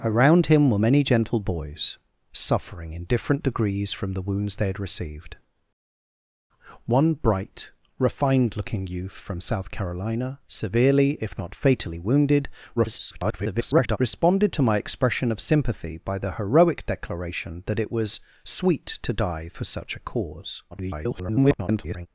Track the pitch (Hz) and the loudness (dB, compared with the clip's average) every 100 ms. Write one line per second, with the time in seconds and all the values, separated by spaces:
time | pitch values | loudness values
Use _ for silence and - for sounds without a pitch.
0 | 123 110 135 175 160 151 147 101 110 143 | 0 4 6 6 6 6 6 4 4 4
1 | 139 120 110 117 95 85 73 73 - - | 4 2 2 0 -2 -4 -6 -6 -8 -8
2 | _ _ _ - - 117 - 90 82 82 | _ _ _ -6 0 0 -2 -12 -10 -10
3 | 87 123 - 143 135 - 107 98 101 - | -2 -2 0 0 0 0 0 0 -4 -4
4 | 98 95 95 98 104 - 98 95 95 - | -4 -4 -2 -2 -2 -2 -2 -2 -2 -2
5 | 82 76 - - _ _ _ _ _ _ | -2 -10 -14 -18 _ _ _ _ _ _
6 | _ _ _ _ _ _ - - - 120 | _ _ _ _ _ _ -20 -14 0 2
7 | 160 156 120 95 - - - _ _ _ | 4 2 2 0 -4 -8 -10 _ _ _
8 | 127 - 139 135 120 107 - 104 92 90 | -2 2 2 4 4 0 -4 -4 -4 -6
9 | 95 - - 87 - 104 - - 92 87 | -6 -10 -8 -4 -2 -2 -4 -6 -4 -4
10 | 104 113 127 139 _ - 101 113 131 139 | -4 -4 -4 -8 _ -4 0 4 4 4
11 | 139 147 107 - 87 - 135 127 85 85 | 2 0 -6 -6 -10 0 2 2 -2 -4
12 | 90 143 143 147 139 - - - 110 - | 2 2 4 2 0 -12 -6 0 0 -2
13 | - - - - 107 101 - 139 120 107 | -10 -4 -4 -2 -4 -2 2 0 2 0
14 | 127 - 165 190 202 - 123 107 - - | 0 2 2 4 2 2 2 2 -2 0
15 | 123 - 123 110 - 151 131 107 82 78 | 0 0 -2 0 2 2 2 -2 -8 -8
16 | - 95 101 85 101 143 175 147 - 98 | -6 -4 -4 -4 4 6 6 2 -6 -6
17 | - 87 87 87 90 85 - 107 107 113 | -6 -6 -6 -6 -8 -10 -4 -4 -2 -2
18 | 107 - - _ - - 185 160 - - | -2 -2 -8 _ -4 0 2 0 -4 -6
19 | - 104 98 80 82 - - - - - | -4 -2 -2 -2 -8 -6 -4 -4 -6 -10
20 | - 123 87 78 - - _ 92 95 78 | -6 -4 -4 -8 -12 -14 _ -10 -8 -6
21 | 98 - 92 110 135 - 92 110 78 87 | -6 -6 -2 4 4 4 -2 -2 -4 -10
22 | 87 | -10